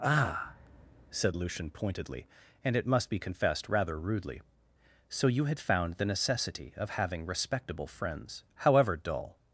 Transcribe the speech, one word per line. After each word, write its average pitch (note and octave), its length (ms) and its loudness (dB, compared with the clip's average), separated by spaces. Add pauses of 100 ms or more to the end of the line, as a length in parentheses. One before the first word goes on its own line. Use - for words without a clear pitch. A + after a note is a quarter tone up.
"Ah!" C3 520 2 (560)
said F#2 260 2
Lucian F2 340 -4
pointedly D#2 580 -6 (360)
and B2 120 0
it A#2+ 120 0
must B2 220 2
be G2+ 100 -2
confessed F2+ 500 -2
rather F2+ 300 0
rudely, F2 420 -4 (680)
"so - 180 2
you C3 180 4
had D3 140 -2
found F2 360 2
the G2+ 100 -2
necessity - 720 -2
of G#2 140 -4
having F2 340 -2
respectable F2 640 -4
friends, - 560 -8 (120)
however C3 400 6
dull?" D2+ 440 -6 (140)